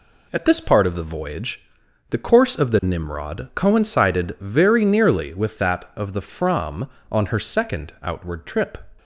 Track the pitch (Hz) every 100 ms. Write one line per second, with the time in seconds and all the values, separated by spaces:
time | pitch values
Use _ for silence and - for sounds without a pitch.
0 | _ _ _ 170 - 330 - 117 92 87
1 | 80 80 76 78 - - _ _ _ _
2 | _ 120 - 233 262 - 131 107 92 87
3 | 78 73 73 95 127 - 196 226 214 -
4 | 95 90 87 - 98 120 190 233 208 208
5 | 214 95 73 90 107 - 92 90 - -
6 | 101 95 - - 180 165 78 76 - -
7 | - 110 101 110 - - 233 82 71 -
8 | - 82 87 82 - 220 - - - -